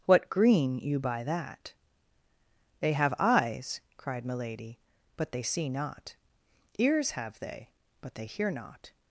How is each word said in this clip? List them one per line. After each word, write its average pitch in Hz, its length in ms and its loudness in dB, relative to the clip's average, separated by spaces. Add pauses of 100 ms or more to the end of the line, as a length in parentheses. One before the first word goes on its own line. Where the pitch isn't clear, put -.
what - 240 6
green 180 480 6
you 143 220 -2
by 120 240 -4
that?" 147 500 -6 (1040)
"They 156 140 0
have 143 260 2
eyes," 131 640 0 (160)
cried 123 280 -8
Milady, 117 540 -8 (380)
"but - 140 -4
they 123 120 -4
see 156 260 -2
not; 135 460 -6 (600)
ears 285 340 2
have 113 280 -10
they, - 300 -10 (320)
but - 140 -12
they 113 100 -8
hear 208 260 -4
not." - 400 -12 (180)